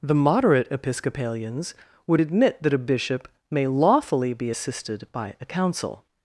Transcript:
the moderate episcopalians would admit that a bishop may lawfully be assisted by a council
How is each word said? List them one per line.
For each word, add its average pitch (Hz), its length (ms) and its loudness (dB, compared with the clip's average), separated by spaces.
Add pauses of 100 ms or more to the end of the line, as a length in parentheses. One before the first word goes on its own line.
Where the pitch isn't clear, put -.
the 147 120 2
moderate 147 560 4
episcopalians 123 1000 -6 (340)
would 165 140 4
admit 175 440 2
that 143 100 2
a 139 60 2
bishop 127 500 -2 (220)
may 139 160 0
lawfully 135 680 2
be 120 180 -6
assisted - 640 -8
by 104 280 -8
a - 60 -12
council 170 600 -4 (180)